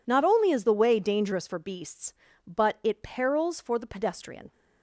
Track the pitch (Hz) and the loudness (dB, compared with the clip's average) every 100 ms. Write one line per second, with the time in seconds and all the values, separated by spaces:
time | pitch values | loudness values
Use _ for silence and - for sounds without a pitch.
0 | - 262 320 453 415 269 196 208 233 226 | 2 2 4 4 4 2 2 4 4 4
1 | 196 208 202 185 - 175 175 180 151 - | 2 0 0 -2 -4 -10 -10 -12 -14 -14
2 | - _ _ _ - 175 214 - 226 208 | -16 _ _ _ -10 0 0 0 -2 -2
3 | - - 262 294 330 320 - 240 226 196 | -8 -4 0 0 -2 -4 -4 -4 -4 -4
4 | 196 180 - - - _ _ _ | -4 -4 -16 -16 -18 _ _ _